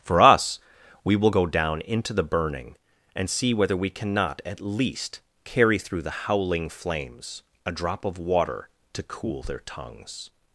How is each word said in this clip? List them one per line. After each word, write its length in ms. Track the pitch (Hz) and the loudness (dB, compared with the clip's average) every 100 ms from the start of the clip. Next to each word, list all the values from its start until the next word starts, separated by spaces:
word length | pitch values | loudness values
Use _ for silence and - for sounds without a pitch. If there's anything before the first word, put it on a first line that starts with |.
For 160 | - 87 | 2 8
us, 400 | 127 92 - - _ - - - | 8 8 2 -10 _ -20 -20 -6
we 120 | 92 | 2
will 140 | 101 107 | 4 6
go 180 | 98 | 4
down 360 | 87 82 80 78 | 2 0 0 -2
into 320 | 95 113 - | -2 -4 0
the 100 | 104 | -2
burning, 540 | 82 85 80 67 58 - _ _ _ - | 0 0 0 -6 -12 -20 _ _ _ -6
and 120 | 95 | -4
see 240 | - 123 | -2 0
whether 220 | 110 95 | 2 2
we 140 | 92 95 | 2 -2
cannot 520 | - 104 101 87 69 | -2 -2 0 -2 -4
at 160 | - 101 | -12 -8
least 600 | 101 104 123 - - - _ _ | -6 -2 -2 -2 -10 -12 _ _
carry 340 | - 123 113 101 | -6 4 4 4
through 240 | - 90 | -2 -6
the 240 | 78 - - | -4 -6 0
howling 420 | 101 92 85 80 | 0 2 -2 -4
flames 760 | - 87 80 65 60 - - _ _ | -6 -4 -4 -6 -14 -16 -16 _ _
a 80 | - | -8
drop 320 | 87 87 92 | -4 -4 -4
of 140 | 101 90 | -6 -6
water 500 | 85 90 82 52 - _ _ | 0 2 2 -4 -12 _ _
to 100 | - | -12
cool 400 | - - 87 69 | -10 -6 -6 -6
their 180 | 65 65 | -6 -8
tongues." 720 | - - 62 53 - - - _ _ | -10 -12 -12 -14 -16 -16 -16 _ _